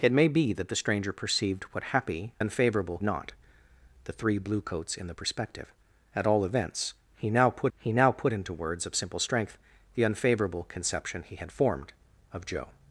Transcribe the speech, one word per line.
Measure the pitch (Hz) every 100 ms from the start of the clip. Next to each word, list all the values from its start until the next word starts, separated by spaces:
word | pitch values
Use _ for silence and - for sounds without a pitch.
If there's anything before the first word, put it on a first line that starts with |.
It | 123
may | 131 160
be | 147 131
that | 92 90
the |
stranger | - - 104 98
perceived | - 107 - 101 95
what | - -
Happy | - - - 82 107 _
unfavorable | 107 - 123 107 87 85
not; | 104 80 - - - _ _ _ - -
the | -
three | - 113 101
bluecoats | 95 104 - 82 82 -
in | 90
the |
perspective; | 80 98 - 110 - - _ _ _ _
at | - 101
all | 107
events, | 92 123 90 - - - _
he | _ 107
now | 117 123
put | - 131 _
he | 120
now | 117 131
put | - 139
into | 110 92
words | 82 82 87 90
of |
simple | - 92 87
strength | - 120 101 - _ _ _
the | -
unfavorable | 110 104 127 113 101 87
conception | 82 92 85 78 - 90
he | -
had | 101 85
formed | - 135 71 71 _ _ _ _
of | 92 -
Joe. | 82 60 - -